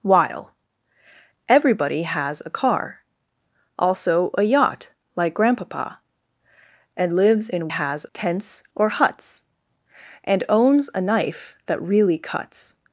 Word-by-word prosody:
WHILE 195 -2 +3 1.0
everybody 230 - +4
has 150 -3 -3
a - - -12
car, 255 - -1 0.8
Also 180 -1 +1
a 200 - +1
yacht, 255 +8 +2 0.3
like 170 -2 -1
Grandpapa, 235 +3 -1 1.0
And 180 -1 0
lives 215 +3 +4
in 170 -7 -4
has, 145 -2 -4
tents, 195 +2 -4
or 215 +1 +2
huts, - - 0 0.8
And 195 -1 0
owns 270 +6 +4
a 190 - -3
knife 215 +4 -2
that - - -3
really 195 -4 +2
cuts. - - -7
190 Hz, 110 wpm, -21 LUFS, 170-220 Hz, 1.0 s, everybody